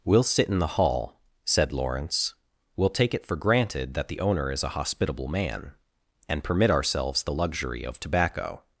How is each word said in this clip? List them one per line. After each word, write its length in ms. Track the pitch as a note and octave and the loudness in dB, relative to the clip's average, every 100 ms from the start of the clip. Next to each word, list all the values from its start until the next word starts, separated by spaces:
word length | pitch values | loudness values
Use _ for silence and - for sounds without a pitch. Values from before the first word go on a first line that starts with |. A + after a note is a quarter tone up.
"We'll 200 | - G#2+ | 6 4
sit 260 | B2+ - - | 6 2 2
in 80 | F#2+ | 2
the 240 | D#2+ - | 2 2
hall," 400 | E2 B1+ A1 _ _ _ | 2 2 -4 _ _ _
said 260 | - - D2 | 0 2 2
Lawrence. 640 | C2+ C2 C2 D2+ - - - _ _ _ | 0 -2 -2 -4 -4 -4 -6 _ _ _
"We'll 140 | - F#2+ | 0 0
take 240 | - B2 | 2 0
it 100 | - | 0
for 120 | - | -4
granted 580 | D#2+ G2+ A#2+ A2+ C2+ C2 | -2 2 2 2 -4 -4
that 140 | C#2 - | -4 -4
the 120 | - | -2
owner 320 | G2 F2+ C2+ | 0 0 -2
is 120 | C2+ | -2
a 120 | D2 | -4
hospitable 520 | - C#2 - F#2 B1+ C2 | -4 -4 -2 -2 -2 -4
man, 460 | F2+ E2+ - C#2 - _ _ _ _ - | -2 -2 -6 -12 -18 _ _ _ _ -6
and 160 | D2+ | -4
permit 280 | - F2+ A2 | 0 2 4
ourselves 500 | D2+ C#2 - C2+ C#2 | 4 2 -2 -2 -2
the 140 | - | -4
luxury 480 | D2 E2+ - C2 A#1+ | -2 -2 -2 -6 -6
of 160 | B1 - | -8 -8
tobacco." 640 | - F2 F2 - E2+ F#2 _ _ | -2 0 0 -2 -8 -10 _ _